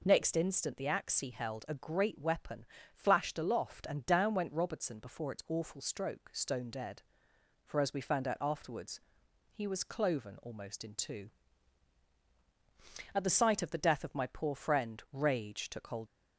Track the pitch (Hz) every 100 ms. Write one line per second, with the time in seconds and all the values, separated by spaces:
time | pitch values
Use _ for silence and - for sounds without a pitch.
0 | 185 196 - 165 180 185 147 120 135 180
1 | - - 131 117 113 110 - 143 156 165
2 | 208 - 151 165 - 107 110 - - _
3 | - 180 - - 165 226 131 - - 147
4 | 123 175 208 208 170 147 170 151 - 107
5 | 117 - 147 - - 165 160 139 - -
6 | 185 - - - - 131 120 131 110 104
7 | _ _ _ _ _ _ _ 147 139 143
8 | - 139 127 - 143 151 - 113 92 -
9 | _ _ _ _ _ - 202 190 - -
10 | 202 156 110 101 120 110 101 - 110 104
11 | - 113 98 _ _ _ _ _ _ _
12 | _ _ _ _ _ _ _ _ - -
13 | - 202 185 - 226 214 165 165 175 147
14 | 151 143 127 - 156 139 - 143 117 110
15 | - 135 147 127 104 - - - - 117
16 | 113 _ _